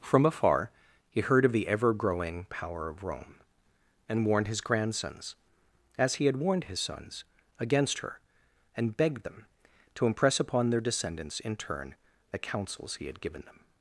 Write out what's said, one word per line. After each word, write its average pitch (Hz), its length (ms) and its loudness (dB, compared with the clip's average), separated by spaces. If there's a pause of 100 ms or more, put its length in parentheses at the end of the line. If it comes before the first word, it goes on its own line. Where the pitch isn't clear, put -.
From 139 240 6
afar 92 460 4 (400)
he 110 100 0
heard 131 240 4
of 123 60 6
the 104 160 2
ever 110 260 4
growing 87 520 -2
power 82 420 -8
of 82 160 -10
Rome, - 380 -10 (640)
and 113 180 0
warned 107 220 4
his 110 140 -4
grandsons, 110 760 -2 (640)
as 127 180 2
he 147 100 0
had 131 120 4
warned 180 280 0
his 95 140 -8
sons, - 480 -10 (340)
against 135 400 2
her, - 200 -12 (560)
and 113 200 0
begged 156 280 0
them - 240 -12 (480)
to - 100 2
impress 127 340 4
upon 120 300 2
their 117 120 2
descendants 85 580 -4
in 110 160 -4
turn 69 400 -8 (360)
the 98 80 -6
counsels - 580 -8
he 71 100 -8
had - 120 -10
given 73 220 -8
them. - 240 -20 (160)